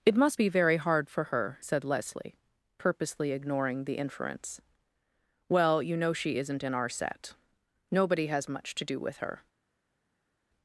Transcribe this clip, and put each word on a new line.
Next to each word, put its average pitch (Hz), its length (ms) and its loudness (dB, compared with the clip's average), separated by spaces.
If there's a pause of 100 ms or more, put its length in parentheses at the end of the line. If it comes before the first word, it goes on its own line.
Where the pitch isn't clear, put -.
"It 214 140 6
must 277 220 4
be 208 120 4
very 170 300 4
hard 156 320 2
for 156 160 -2
her," 117 340 -2
said 143 260 -2
Leslie, - 500 -6 (440)
purposely 156 520 -2
ignoring 135 540 -2
the 135 120 -4
inference. - 640 -8 (880)
"Well, 165 320 6
you 165 140 -2
know 165 180 0
she 156 240 -2
isn't 139 280 -4
in 131 100 -2
our 123 140 -2
set. - 460 -8 (580)
Nobody 180 340 2
has 143 220 -2
much - 260 -8
to 151 100 -4
do 135 140 -4
with - 200 -6
her." - 240 -8 (1200)